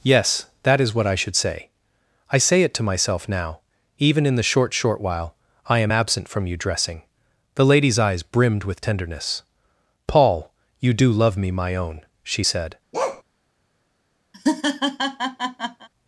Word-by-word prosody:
"Yes, 130 -6 +4 0.2
that 135 +1 +5
is 115 -4 0
what 110 -3 +1
I 95 - +1
should 90 - -2
say - - 0 0.6
I 135 - +3
say 180 +8 +6
it 160 - 0
to - - -1
myself 95 -2 -1
now 85 -5 -5 0.4
even 150 +1 +3
in 135 -2 +2
the 115 - +1
short 125 0 +2
short 110 -4 0
while 85 -4 -5 0.3
I 120 - +3
am 110 -1 +1
absent 110 0 +1
from 100 -3 -5
you 90 0 -6
dressing!" 85 -1 -3 0.5
The 135 - +5
lady's 140 -4 +5
eyes 100 -6 +1
brimmed 110 +1 +1
with 95 -3 -7
tenderness. 90 -9 -4 0.6
"Paul! - - +3 0.3
you 125 -1 +2
do 130 +1 +4
love 115 -1 +2
me, 95 -2 -3
my 90 0 -4
own!" 80 -4 -6 0.2
she - - -3
said. - - 0
110 Hz, 150 wpm, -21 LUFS, 90-125 Hz, 0.6 s, say